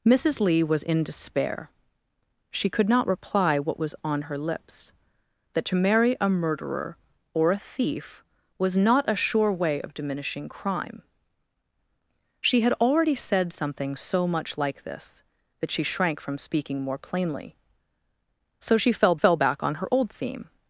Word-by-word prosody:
Missus 255 +3 +4
Lee 165 -5 +4
was 155 -1 +1
in 160 0 +1
despair. - - -4 0.8
She 200 - -1
could 215 -2 +2
not 245 +1 +5
reply 185 -4 +1
what 140 - -3
was 155 -1 -4
on 145 -1 -2
her 145 -1 -6
lips, 160 +3 -7 0.6
that - - -2
to 185 - +1
marry 225 +7 +4
a 200 -1 +2
murderer 165 -5 -2 0.4
or 160 +2 +4
a 200 - 0
thief 250 +4 -5 0.3
was 190 0 0
not 235 +8 +5
a 215 - +2
sure 215 +2 +2
way 170 -6 -1
of - - -12
diminishing 145 0 -5
crime. 195 -1 -5 1.4
She 245 -2 +4
had 240 +2 +4
already 295 +6 +3
said 185 -8 0
something 140 -3 -4
so 180 +6 -1
much 165 -2 -3
like 145 -2 -3
this - - -13 0.4
that - - -4
she 160 - 0
shrank 165 0 0
from 140 0 -6
speaking 140 -3 -4
more 135 0 -4
plainly. 175 -3 -5 1.1
So 225 - +4
she 235 +1 +3
fell 175 -4 +4
fell 165 +2 +5
back 150 - +1
on 150 - -1
her 190 +3 -5
old 255 -4 +2
theme. - - -8
180 Hz, 160 wpm, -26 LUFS, 150-215 Hz, 1.4 s, not